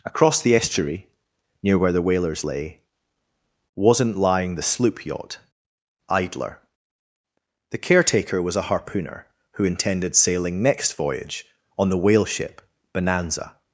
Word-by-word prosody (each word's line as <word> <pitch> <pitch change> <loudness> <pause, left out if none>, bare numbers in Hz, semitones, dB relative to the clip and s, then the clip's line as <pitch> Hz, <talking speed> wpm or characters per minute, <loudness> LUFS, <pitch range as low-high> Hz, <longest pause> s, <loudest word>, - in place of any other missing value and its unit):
Across 155 -1 +3
the 120 -1 +4
estuary, 95 -6 0 0.5
near 100 -1 +3
where 90 0 +2
the 90 0 +1
whalers 90 -3 -1
lay, 75 +2 -7 1.0
wasn't 115 +1 +3
lying 95 -2 +1
the 75 - -7
sloop 75 0 0
yacht - - -9 0.7
Idler. 90 -1 -3 1.1
The - - -7
caretaker 175 - +3
was 90 0 -3
a - - 0
harpooner - - -5 0.3
who 100 - -2
intended 90 0 -2
sailing 90 +1 +4
next 140 +4 +2
voyage - - -6 0.3
on 95 0 +2
the 95 - 0
whale 105 +3 +4
ship - - -6 0.3
Bonanza. 90 -3 -3
95 Hz, 125 wpm, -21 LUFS, 90-100 Hz, 1.1 s, the